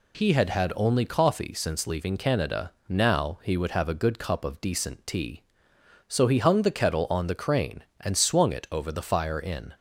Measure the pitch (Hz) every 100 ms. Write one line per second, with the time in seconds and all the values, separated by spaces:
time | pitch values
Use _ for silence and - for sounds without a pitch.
0 | _ - 214 139 92 101 92 - 110 123
1 | 117 - 160 - - - - 80 - 80
2 | 92 95 135 120 73 52 82 _ - 92
3 | 117 82 73 - - 90 87 92 82 80
4 | 117 110 - 90 71 69 98 87 - -
5 | - 98 62 - _ _ _ _ _ -
6 | _ - 127 131 151 202 208 - 98 80
7 | 82 90 87 87 - 147 67 - - _
8 | 104 95 - 165 147 69 - 78 78 78
9 | - 87 80 78 92 73 57 -